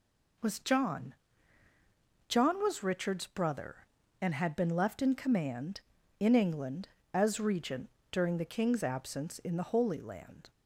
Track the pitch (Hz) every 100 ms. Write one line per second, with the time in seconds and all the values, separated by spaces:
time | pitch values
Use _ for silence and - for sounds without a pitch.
0 | _ _ _ _ 226 - - 262 240 -
1 | 135 - _ _ _ _ _ _ _ _
2 | _ _ _ 240 277 381 403 - 190 180
3 | - 185 - - 165 143 - - - _
4 | _ _ 185 139 175 151 170 165 190 -
5 | 269 254 269 214 143 120 151 196 _ _
6 | _ _ 208 247 190 156 131 147 - _
7 | _ 180 214 208 214 185 - 127 - _
8 | _ 185 175 170 165 - 226 240 143 131
9 | - 139 160 - - 170 180 226 240 156
10 | 107 92 - 80 - _